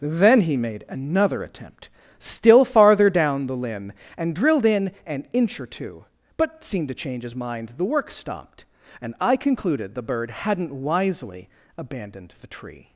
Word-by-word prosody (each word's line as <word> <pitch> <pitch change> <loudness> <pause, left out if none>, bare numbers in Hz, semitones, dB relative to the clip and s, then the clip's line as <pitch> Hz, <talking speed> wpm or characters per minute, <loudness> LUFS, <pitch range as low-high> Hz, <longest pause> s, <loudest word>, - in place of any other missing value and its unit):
Then 190 - +5
he 160 -7 -1
made 115 -3 -5
another 180 +10 -1
attempt - - -17 0.3
still 230 +3 +6
farther 210 -5 +7
down 145 -7 0
the 130 - -5
limb, 110 -5 -7 0.3
and 165 -1 -4
drilled 290 - +3
in 200 -4 +2 0.2
an 145 -3 -7
inch 240 -4 0
or - - -9
two, - - -13 0.3
but 320 0 -2
seemed 180 - -4
to 130 - -7
change 125 -2 -8
his 120 0 -11
mind; 120 -2 -8
the 180 - -1
work 295 +7 -2
stopped, - - -12 0.4
and - - -10
I 255 - +3
concluded 205 - -3
the 125 - -6
bird 115 0 -5
hadn't 185 - -4
wisely 140 - -4 0.3
abandoned 105 - -13
the - - -21
tree. - - -17
165 Hz, 165 wpm, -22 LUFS, -, 0.4 s, farther